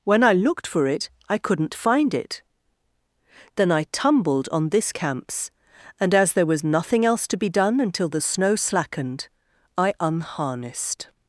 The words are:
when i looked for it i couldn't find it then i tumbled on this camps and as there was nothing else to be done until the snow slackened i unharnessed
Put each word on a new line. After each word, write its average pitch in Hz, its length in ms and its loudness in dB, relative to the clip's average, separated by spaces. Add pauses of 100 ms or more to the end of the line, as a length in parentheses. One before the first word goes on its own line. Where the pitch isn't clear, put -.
when 214 200 4
i 226 100 8
looked 214 320 2
for 147 220 0
it 139 220 -4 (200)
i 208 80 0
couldn't 156 380 -2
find 269 380 2
it - 280 -6 (1120)
then 185 160 2
i 156 200 2
tumbled 165 600 2
on 156 180 0
this 208 220 0
camps - 640 -6 (480)
and 185 140 2
as 196 180 4
there 180 140 2
was 156 180 0
nothing 165 400 0
else 233 240 0
to 208 100 -2
be 202 120 -2
done 208 300 2
until 185 280 -2
the 151 140 -2
snow 190 340 0
slackened 143 720 -4 (500)
i 190 220 0
unharnessed 143 1080 -6 (180)